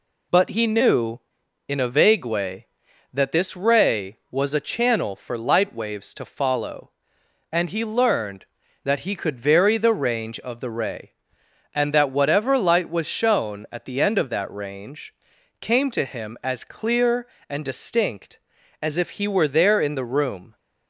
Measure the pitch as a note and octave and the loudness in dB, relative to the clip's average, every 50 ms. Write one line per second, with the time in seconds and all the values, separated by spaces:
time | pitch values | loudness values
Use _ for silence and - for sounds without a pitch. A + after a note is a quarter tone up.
0 | _ _ _ _ _ _ - F3+ F#3 - C#3+ A3 A#3 A3 A3 A3+ C4+ A#3 D#3 B2 | _ _ _ _ _ _ 4 4 4 4 2 0 0 2 2 4 4 4 4 4
1 | A#2 A2+ A#2 - _ _ _ _ _ _ _ _ _ - C#3+ C#3+ B2+ B2 B2 C#3+ | 2 -2 -6 -10 _ _ _ _ _ _ _ _ _ -6 -2 -2 -2 0 4 4
2 | E3+ G#3 A3 F3+ C3 A#2+ A2 G#2 G2 F#2 F#2 G#2 - _ _ _ _ _ _ _ | 6 6 4 2 0 -4 -2 -2 -2 -4 -6 -10 -16 _ _ _ _ _ _ _
3 | _ _ - C3 C#3 C3+ - D#3+ F#3+ - - F3+ F#3 A3+ A#3 A3+ F#3+ C#3 A#2 G#2 | _ _ -2 -2 -2 0 0 0 0 0 -4 -2 2 2 4 4 4 4 2 -2
4 | F#2+ F#2+ G#2+ _ _ _ B2 C3+ C#3 C#3 C3+ D3 - - - - A#3+ B3 A#3+ F3+ | -4 -8 -12 _ _ _ -2 -2 0 0 0 -4 -4 -4 -2 0 2 2 2 2
5 | B2 G#2 G2 - - - B2 A2+ A2+ B2+ D#3 F#3 G3+ - - A2+ A2 G#2+ G#2 G2+ | 0 -4 -6 -10 -8 -6 -6 -4 0 2 2 2 2 0 -4 -6 -6 -4 -6 -6
6 | - - - - - - _ - C#3 C3 C3 A#2+ A2 A2 F2 - - _ _ _ | -8 -12 -10 -12 -12 -14 _ -2 0 0 0 0 -2 -6 -8 -10 -14 _ _ _
7 | _ _ _ _ _ _ _ _ _ _ - E3+ F3 E3 E3 A3 A3+ G#3+ G#3+ A#3+ | _ _ _ _ _ _ _ _ _ _ -2 -2 -2 -2 -2 -4 -4 -2 2 2
8 | B3+ A#3+ E3+ A#2+ G#2+ G2+ G2 F#2+ - _ _ _ _ _ _ _ _ C#3 C#3+ C3+ | 2 4 2 0 -2 -6 -8 -12 -18 _ _ _ _ _ _ _ _ -2 -2 -2
9 | - F#3+ G3+ - - E3 C#3 A#2+ A#2+ D3 D#3 E3+ F#3+ G#3 A3 A3 F#3+ A#3 A3 D#3+ | -2 -6 -6 -2 -4 -4 -4 0 2 4 4 6 6 4 2 2 2 0 2 2
10 | C#3 B2 A#2 A2+ A2 A2 A2+ - - B2+ A#2+ A#2 B2+ A#2+ A2 A#2 A2 G2+ F2+ F#2 | 0 0 0 -2 -4 -6 -8 -8 -8 -10 -8 -6 -6 -6 -4 -2 -2 -2 -4 -6
11 | - - _ _ _ _ _ _ _ _ _ _ _ _ _ D3 D3 D3 C#3+ D3+ | -10 -16 _ _ _ _ _ _ _ _ _ _ _ _ _ -2 -2 2 4 2
12 | D3 C3+ C3 C#3 C#3 C#3+ D#3+ G3+ G#3 B3 C4+ C4 G3+ F3 E3+ F3+ F3 - E3 E3+ | 2 2 2 2 2 4 4 2 2 2 0 2 4 4 2 2 0 -2 -4 -4
13 | D#3 - - - A3+ A3+ G#3+ D#3 A2+ G#2+ G#2 G2+ G#2+ - - A#2 _ - B2 C3 | -4 -2 -4 0 2 2 2 2 0 -4 -6 -8 -10 -12 -12 -12 _ -6 -2 0
14 | D3 G3 A3+ G#3 D#3 A#2+ A#2 G#2 G2 - F#2+ G#2 G2+ G2 G2 G2 G2 A#2 D3 - | 0 2 2 0 -2 0 -2 -4 -4 -4 -6 -8 -8 -8 -8 -10 -12 -12 -14 -14
15 | - - _ _ _ _ _ _ _ _ _ _ - - A#3 B3+ C#4+ C4+ - - | -16 -18 _ _ _ _ _ _ _ _ _ _ -2 0 0 2 2 0 -2 -2
16 | C#3 - - B2 A2 G#2+ A#2 - - C3 C3 A#2+ - _ - - - A3 A#3+ A#3+ | -4 -4 -6 -8 -8 -8 -10 -6 -4 -4 -4 -4 -6 _ -12 -6 -2 0 2 4
17 | A#3+ A#3+ A#3+ B3 A#3+ _ _ _ _ _ C#3+ D3 D3 C3+ B2 - - - - A#3 | 4 2 2 0 -4 _ _ _ _ _ -8 -6 -4 -4 -6 -4 -6 -2 0 0
18 | G#3+ C#3+ G#2+ G2 - - - _ _ _ _ _ _ _ _ _ - D#3 C#3+ E3 | 0 0 -4 -8 -16 -20 -20 _ _ _ _ _ _ _ _ _ -4 -2 0 -2
19 | F3 - - - G3+ G#3 G3 F#3+ D#3+ C#3+ C3 D#3 F3+ G3+ G#3+ G3+ D#3 C#3+ D3 C3+ | -2 -4 -4 -4 -4 0 2 2 2 2 4 4 4 4 4 2 2 0 -2 -4
20 | B2+ A#2 B2+ C#3+ D3 C3 G#2 F2+ F#2 G#2+ _ _ _ _ _ _ _ | -4 0 0 0 0 0 -4 -8 -12 -18 _ _ _ _ _ _ _